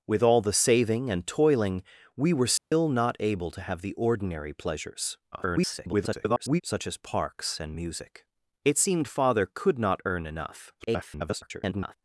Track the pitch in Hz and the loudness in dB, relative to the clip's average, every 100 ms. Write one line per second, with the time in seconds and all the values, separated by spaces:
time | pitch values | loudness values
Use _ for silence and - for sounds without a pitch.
0 | - 104 117 120 104 - - 120 110 113 | -2 4 6 6 4 2 6 4 4 0
1 | 131 90 - - 151 131 101 92 - - | 0 -2 -2 4 4 6 2 -2 -6 -20
2 | - - 160 156 120 - _ 160 160 120 | -20 -2 2 2 2 0 _ 2 2 2
3 | 120 - 107 101 85 95 92 90 98 - | 0 0 -2 0 -4 -8 -8 -6 -6 -2
4 | 117 117 95 80 76 73 87 80 - - | 0 0 -2 -4 -8 -6 -6 -6 -8 -6
5 | - - _ - 92 87 180 - 87 104 | -8 -8 _ -6 -2 0 0 -4 -2 -2
6 | 92 - - 117 120 170 - - - - | 0 -4 0 0 0 -2 -2 -4 -6 -10
7 | - 101 76 - - - 78 78 85 78 | -6 -4 -4 -6 -8 -6 -8 -6 -8 -8
8 | - - _ _ _ _ 143 143 - 175 | -14 -20 _ _ _ _ 0 2 0 0
9 | 147 - 131 110 95 - 196 135 104 92 | -2 0 2 2 0 0 0 2 0 0
10 | 98 90 80 78 - - - _ - 113 | -2 -4 -4 -8 -10 -12 -20 _ -4 -4
11 | - 76 - - - - 98 98 - - | -4 -8 -6 -6 -8 -6 -4 -4 -6 -10